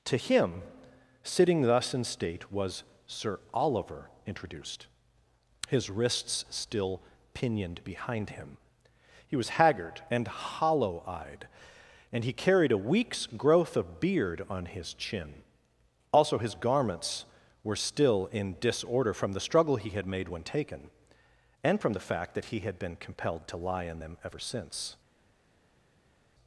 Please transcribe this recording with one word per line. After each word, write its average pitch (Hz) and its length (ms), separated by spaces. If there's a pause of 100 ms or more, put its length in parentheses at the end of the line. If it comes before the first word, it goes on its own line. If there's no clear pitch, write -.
To 131 120
him, 107 460 (600)
sitting 175 380
thus 120 320
in 127 100
state, - 480
was 98 320 (220)
Sir - 340 (140)
Oliver 104 560 (160)
introduced, - 640 (840)
his 120 200
wrists - 600
still 95 520 (320)
pinioned 101 500
behind 104 480
him. 71 260 (680)
He - 80
was 117 140
haggard 123 600
and 120 180
hollow 120 800
eyed, 78 400 (640)
and 117 120
he 120 100
carried 175 400
a 104 40
week's 147 480
growth 151 520
of 87 220
beard 101 500
on 92 160
his 87 280
chin. 73 500 (680)
Also 147 260
his 110 180
garments 117 680 (400)
were 104 140
still 107 540
in 98 280
disorder 120 540
from 104 180
the 95 80
struggle 156 380
he 104 140
had 95 160
made 95 200
when 85 160
taken, 76 460 (720)
and 185 160
from 139 140
the 92 60
fact 87 340
that 101 120
he 113 160
had 92 180
been 85 160
compelled - 520
to - 100
lie 90 260
in 82 180
them 80 240
ever 90 160
since. - 560 (1500)